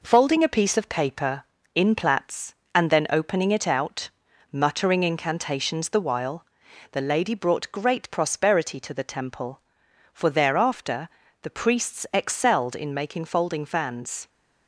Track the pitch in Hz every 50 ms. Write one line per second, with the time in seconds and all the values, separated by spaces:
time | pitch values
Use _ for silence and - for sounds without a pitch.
0 | - - 233 240 262 277 320 320 320 311 - 220 202 196 - 226 - _ - 170
1 | 151 139 - - 147 135 135 139 - _ _ _ _ _ _ 165 185 214 220 -
2 | - 160 139 - - - - - - - _ _ _ _ - 175 170 160 160 156
3 | 151 - 147 156 160 - - 185 185 196 208 214 - 196 139 127 143 - _ -
4 | - - _ _ _ _ _ _ _ _ - 139 147 147 - - - 185 185 180
5 | 180 170 165 160 - 165 156 170 - - 143 135 - - 160 160 160 - - 214
6 | 180 147 123 123 127 131 151 170 _ _ _ _ _ - - - - - - 139
7 | 135 139 147 160 180 190 233 196 - 175 170 - - - - 202 202 247 254 233
8 | - - - - 156 - - - - 202 208 175 156 - - 139 - - 147 -
9 | 135 - - 143 131 131 - - 127 123 139 _ _ _ _ _ _ _ _ _
10 | _ _ _ - - 160 135 156 147 135 139 165 226 254 - - _ - 123 123
11 | 160 - _ _ _ _ _ _ - 156 _ - - 226 240 240 - - - -
12 | - - - 196 - - - - - 247 208 143 123 123 - - 151 147 139 139
13 | 147 - - 170 160 - - 175 175 175 170 151 147 - - 165 151 127 120 120
14 | 123 - - - - _ _ _ _ _ _ _ _